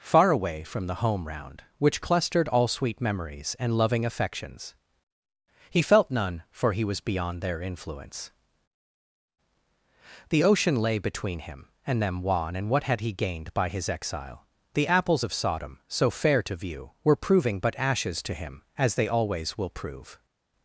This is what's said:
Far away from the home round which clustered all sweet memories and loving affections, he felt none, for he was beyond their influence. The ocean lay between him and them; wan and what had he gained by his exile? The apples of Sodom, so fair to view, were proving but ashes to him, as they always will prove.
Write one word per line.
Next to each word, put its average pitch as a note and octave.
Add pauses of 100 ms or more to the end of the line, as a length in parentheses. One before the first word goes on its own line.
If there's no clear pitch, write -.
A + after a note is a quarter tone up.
Far F3
away F2
from F#2+
the F2+
home G2+
round D2 (140)
which D3
clustered E3+
all B2
sweet A#2
memories E2+
and A#2
loving A2+
affections, - (960)
he F3
felt G3+
none, F#2
for A2+
he G#2
was G2+
beyond F2
their F2
influence. E2+ (2000)
The D#3
ocean F#3
lay A2
between F#2
him D2 (180)
and A#2+
them; F2+
wan F2+
and G2
what C#3
had A#2+
he A2
gained E2+
by F#2
his F2+
exile? C#2+ (280)
The D3
apples F3
of G2+
Sodom, D#2
so B2+
fair C#3+
to G2
view, D2+ (120)
were D3
proving B2
but A#2
ashes B2
to G2
him, D2 (140)
as C3
they -
always G2+
will F#2
prove. - (460)